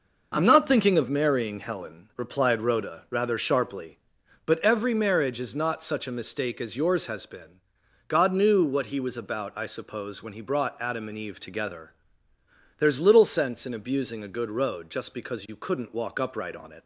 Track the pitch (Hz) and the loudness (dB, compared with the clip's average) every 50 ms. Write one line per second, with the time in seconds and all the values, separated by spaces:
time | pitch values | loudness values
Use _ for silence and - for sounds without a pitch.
0 | _ _ _ _ _ _ - 170 165 214 277 302 - - 269 233 - 202 185 165 | _ _ _ _ _ _ -2 2 6 8 8 6 6 6 4 6 6 6 4 4
1 | 135 120 139 143 151 151 139 127 117 107 104 101 - 120 110 98 90 80 82 82 | 2 2 0 0 2 2 2 2 0 -2 -4 -6 -6 -8 -8 -8 -8 -12 -14 -18
2 | 95 _ _ - 120 - - 139 131 127 120 110 110 120 117 110 101 90 82 82 | -20 _ _ -8 -8 -6 0 2 4 4 4 2 2 2 2 2 -2 -4 -12 -14
3 | - _ 123 120 123 120 117 107 - - 147 127 120 - 101 92 82 80 - _ | -12 _ -4 -2 0 0 0 0 2 2 2 2 2 0 -6 -12 -12 -12 -16 _
4 | _ _ _ _ _ _ _ _ _ - 160 160 - 208 233 214 220 247 226 214 | _ _ _ _ _ _ _ _ _ 0 0 4 4 2 2 4 2 0 0 2
5 | 214 202 185 165 143 131 117 110 127 110 104 143 160 160 156 - - - 156 131 | 2 2 2 2 2 0 -2 -4 -6 -6 -4 -2 -2 -2 0 -2 -2 -2 -2 -2
6 | - 135 123 120 113 - - - 131 123 113 - 123 110 101 123 151 175 185 170 | -4 -6 -6 -4 -4 -4 -2 -2 -4 -4 -4 -6 -8 -6 -4 -2 0 0 2 0
7 | - - 110 98 - - - 92 82 87 90 92 _ _ _ _ _ _ _ _ | -2 -4 -6 -8 -10 -12 -14 -18 -18 -20 -20 _ _ _ _ _ _ _ _ _
8 | _ _ - 160 180 190 185 190 202 214 208 190 170 143 131 139 127 110 135 139 | _ _ 2 4 4 4 4 4 4 4 6 4 4 4 2 -2 -2 -2 -4 -4
9 | 127 127 113 120 104 - 113 107 104 98 - 107 110 107 - - 104 - - 107 | -2 -2 -4 -6 -6 -6 -6 -6 -6 -6 -6 -8 -6 -6 -6 -8 -8 -8 -8 -8
10 | 101 104 101 - - 110 98 110 107 107 139 147 139 120 - - 120 123 120 117 | -8 -8 -10 -10 -12 -12 -12 -12 -6 -2 -2 0 0 -2 -4 -6 -6 -4 -4 -6
11 | 110 107 107 107 110 104 90 - - - 92 107 107 98 87 82 80 - _ _ | -6 -8 -8 -8 -8 -8 -8 -10 -12 -8 -6 -6 -4 -4 -6 -10 -16 -18 _ _
12 | _ _ _ _ _ _ _ _ _ _ _ _ _ _ _ _ 151 151 135 127 | _ _ _ _ _ _ _ _ _ _ _ _ _ _ _ _ 2 2 2 6
13 | 165 196 220 226 208 - - 175 147 127 120 - - 131 120 110 101 123 135 139 | 6 8 8 8 8 6 4 2 0 -2 -4 -6 -6 -6 -6 -8 -4 -2 -2 -2
14 | 131 117 120 110 104 101 95 117 117 107 107 117 135 123 98 87 85 80 - 135 | -2 -2 -4 -6 -8 -8 -6 -6 -6 -4 -2 -2 -2 -2 -4 -6 -10 -6 -6 -4
15 | 120 - - 120 - - 127 107 - - 107 _ - - 92 - - - - 113 | -4 -4 -6 -8 -8 -6 -8 -8 -8 -12 -12 _ -4 -4 -4 -4 -4 -6 -6 -6
16 | 113 98 - - 131 127 - 110 92 87 82 82 78 80 78 82 _ | -6 -4 -4 -4 -4 -4 -4 -6 -8 -6 -10 -12 -16 -16 -18 -20 _